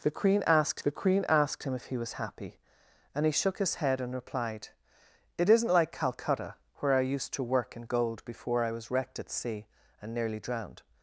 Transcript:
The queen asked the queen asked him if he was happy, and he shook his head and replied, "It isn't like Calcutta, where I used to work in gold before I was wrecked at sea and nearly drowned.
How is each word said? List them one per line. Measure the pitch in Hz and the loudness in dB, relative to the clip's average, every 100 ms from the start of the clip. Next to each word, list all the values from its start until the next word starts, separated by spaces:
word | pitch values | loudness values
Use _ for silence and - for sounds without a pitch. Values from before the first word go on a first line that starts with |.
The | 156 | -2
queen | - 196 202 - | 2 2 4 4
asked | 156 151 - | 4 4 -2
the | 147 | -2
queen | - 185 190 - | 2 2 2 4
asked | 156 147 - | 2 2 -2
him | - | -4
if | 254 - | -6 -4
he | 123 | -6
was | 117 | -4
happy, | - 110 - 98 - _ _ _ _ _ | -6 -8 -6 -12 -12 _ _ _ _ _
and | 147 | -2
he | 156 | 0
shook | 151 196 - | 2 -2 0
his | 190 - | -4 0
head | 143 131 | 0 0
and | 123 | -2
replied, | 127 - 135 117 110 - _ _ _ _ _ _ - | -6 -6 -4 -4 -6 -12 _ _ _ _ _ _ 0
"It | 175 | 6
isn't | 226 226 | 6 6
like | 175 160 | 4 2
Calcutta, | - 143 - - 135 90 - _ - | 0 -2 -2 -2 -2 -2 -12 _ -4
where | 143 | 2
I | 131 131 | 2 2
used | 135 - | -2 -4
to | - 120 | -6 0
work | 127 117 | 0 0
in | 123 | -10
gold | 117 120 120 113 - | -2 0 0 -2 -10
before | 110 - 120 | -10 -2 0
I | 117 | 0
was | 113 113 | -4 -2
wrecked | 127 131 - | -2 -2 -8
at | - | -8
sea | - 120 107 107 _ _ _ | -6 -4 -6 -10 _ _ _
and | 110 | -6
nearly | 117 113 110 | -2 -2 -4
drowned. | 113 117 87 - _ _ | -4 -6 -6 -14 _ _